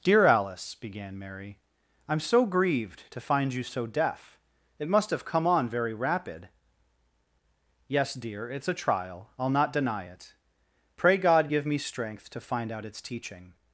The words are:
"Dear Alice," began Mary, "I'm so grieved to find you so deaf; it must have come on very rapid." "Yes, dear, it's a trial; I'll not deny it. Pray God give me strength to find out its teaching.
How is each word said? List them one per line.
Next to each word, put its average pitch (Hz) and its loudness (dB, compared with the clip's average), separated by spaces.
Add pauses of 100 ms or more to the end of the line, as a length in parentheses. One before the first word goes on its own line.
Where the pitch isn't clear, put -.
"Dear 202 6
Alice," 101 4
began 98 -10
Mary, 98 -14 (520)
"I'm 156 0
so 240 4
grieved 175 0
to 120 -12
find 139 2
you 123 -4
so 120 -6
deaf; 139 -4 (400)
it 151 -6
must 208 2
have 139 -4
come 160 0
on 156 2
very 117 -2
rapid." 110 -6 (1400)
"Yes, 139 0
dear, 117 -8
it's 135 -6
a 180 0
trial; 92 -2
I'll 131 0
not 139 2
deny 120 0
it. 87 -18 (640)
Pray 185 6
God 165 4
give 147 0
me 147 0
strength - -8
to 120 -10
find 117 -6
out 110 -8
its 104 -12
teaching. 92 -12 (180)